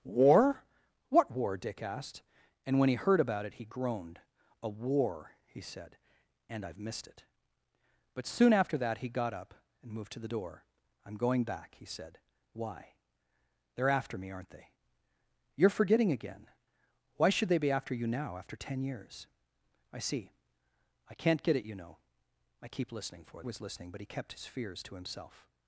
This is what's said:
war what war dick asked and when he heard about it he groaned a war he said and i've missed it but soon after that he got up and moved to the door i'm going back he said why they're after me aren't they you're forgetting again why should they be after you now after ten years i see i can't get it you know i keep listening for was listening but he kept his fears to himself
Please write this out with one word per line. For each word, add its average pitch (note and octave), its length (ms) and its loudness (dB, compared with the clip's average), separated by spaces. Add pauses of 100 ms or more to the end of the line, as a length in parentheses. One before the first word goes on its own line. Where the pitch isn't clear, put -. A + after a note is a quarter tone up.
war C#3+ 600 8 (460)
what D4 220 6
war G#2+ 260 -2
dick G#2 240 -8
asked A2 420 -8 (420)
and C3+ 140 2
when C3+ 100 6
he B2+ 60 4
heard F#3+ 240 4
about G#2+ 260 0
it G2+ 100 -10
he A#2 100 -10
groaned G#2+ 540 -6 (440)
a A2 60 -4
war A2 640 -2 (120)
he - 160 -14
said E2+ 360 -14 (520)
and G#2+ 160 -8
i've E2+ 120 -10
missed G#2+ 300 -8
it - 180 -20 (880)
but B2+ 140 -8
soon A#3+ 260 6
after F#3+ 240 2
that A#2 220 -2
he B2+ 100 -6
got A#2+ 240 -2
up F2+ 200 -12 (280)
and A#2 120 -12
moved G#2+ 180 -8
to - 80 -12
the A2+ 80 -8
door G2 400 -8 (400)
i'm G#2 120 -10
going A#2+ 280 2
back F#2 300 -8
he A2 100 -20
said E2 340 -14 (340)
why A2 420 -10 (800)
they're C3 140 0
after C3+ 280 0
me F#2+ 140 -8
aren't F#2 180 -10
they - 220 -20 (840)
you're F3 140 6
forgetting G#3 420 6
again G#2+ 380 -6 (680)
why D#3+ 140 6
should G3 200 2
they E3+ 100 4
be D3 120 2
after C3+ 240 -2
you A#2 120 -2
now A#2 300 -2
after G2+ 200 -10
ten C3+ 260 -6
years C3 440 -8 (680)
i C3 60 -12
see A#2 320 -6 (800)
i A2 60 -14
can't E3 280 2
get D#3 140 4
it A#2 80 -2
you G#2 120 -10
know E2+ 220 -14 (600)
i A#2+ 60 -14
keep - 240 -6
listening G2 320 -10
for - 220 -16
was A#2+ 200 -8
listening F2+ 300 -10
but F#2+ 100 -10
he G#2 60 -10
kept - 260 -10
his - 140 -16
fears G2+ 380 -8
to - 100 -12
himself - 540 -14 (180)